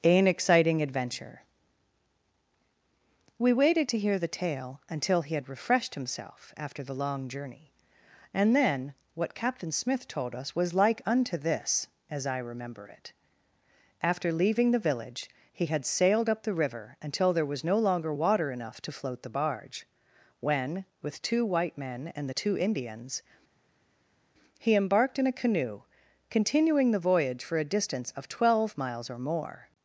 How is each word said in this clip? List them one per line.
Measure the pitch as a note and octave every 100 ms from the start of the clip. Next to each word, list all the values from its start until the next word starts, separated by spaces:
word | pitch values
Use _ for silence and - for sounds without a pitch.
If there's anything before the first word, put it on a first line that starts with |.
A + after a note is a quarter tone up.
AN | E3+ F3+
EXCITING | F#3+ F3 - E3+ E3 D#3+
ADVENTURE | D3 C3 B2 - - - _ _ _ _ _ _ _ _ _ _ _ _ _ _ _ _ _ _ _ _
We | B3
waited | A#3+ C#4+ E4 C#4
to | A3+
hear | G3+ G3
the | E3
tale | - F3+ C3+ C3 C#3+ _
until | D#3 - F3+
he | C#3+
had | D#3 C3
refreshed | C3+ - B3 -
himself | - B2+ - G#2 - - -
after | D3 -
the | C3
long | C3+ C#3 C#3 C3
journey, | C3+ C#3+ - D#3+ _ _ _ _ - -
and | F#3+ G#3
then | C4 A#3 C#3 C3+ - _
what | - E3
Captain | - A#3+ B3 E3
Smith | - B3 C4 -
told | - B2
us | A#2+ C#3
was | - F3
like | F3 G#3 A3+
unto | - B3+ B3 D#3
this, | D3+ C#3+ - - - _ _
as | D3
I | C3+ B2+
remember | A#2+ A#2+ A#2+ A2+ G#2
it: | - - _ _ _ _ _ _ _ _ _
After | E3 F3+ F3
leaving | E3 G3 A3 A#3+
the | A#3
village, | F3 B2 A#2 A#2+ - _ _
he | -
had | D#3+ D3+
sailed | - - F#3 G#3+ A3
up | A3
the | -
river | E3+ C#3+ A#2+ G#2+ C3
until | D3 - F#3
there | E3+
was | D3 C#3+
no | D#3+ G#3
longer | G#3+ F3+ D#3+
water | C#3+ E3+ G#3+ D3
enough | B2 A2+ -
to | -
float | - C3+ B2
the | B2
barge, | A#2+ D3+ A2+ - - - _ _ _ _ _
when, | C#3 C#3+ C3 F3+ F#3+ _
with | D3 -
two | - A#3
white | A3+ E3+ F3 -
men | C3 B2 D3+
and | - C#3
the | C3
two | G#3 G3
Indians, | G3 F3+ A#2 A2 B2+ - _ _ _ _ _ _ _ _ _ _ _ _ _ _
he | A3+ G#3
embarked | G3 G3+ C4 -
in | C4
a |
canoe, | B3+ A#3+ F#3+ B2 G#2 _ _ _ _ _
continuing | A3+ G#3 D4+ D#4+ D4 B3+
the | G#3
voyage | E3+ F3+ C3+ B2+
for | - E3
a | D3
distance | G3+ G3 B2+ B2 -
of | -
twelve | - A#3 A3+ A3 -
miles | C3 A#2+ A#2
or | A#2+
more. | C3 E3 - - - _